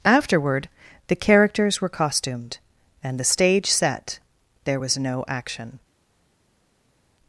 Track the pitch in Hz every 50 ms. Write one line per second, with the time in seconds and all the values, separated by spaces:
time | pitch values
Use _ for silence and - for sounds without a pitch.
0 | _ 196 240 285 294 - 196 160 143 143 135 135 151 - _ _ - - - _
1 | _ - 175 - - - 208 202 208 208 - - 208 208 196 - 190 175 - -
2 | 160 147 - - - 135 123 120 120 117 - - _ _ _ _ _ _ _ _
3 | - 131 131 127 127 - - - 185 185 190 196 190 - - - 175 147 127 -
4 | _ - - - _ _ _ _ _ _ _ _ _ 143 139 135 135 131 - 139
5 | 135 131 127 131 - - 135 127 - - - - 117 117 139 - _ _ _ _
6 | _ _ _ _ _ _ _ _ _ _ _ _ _ _ _ _ _ _ _ _
7 | _ _ _ _ _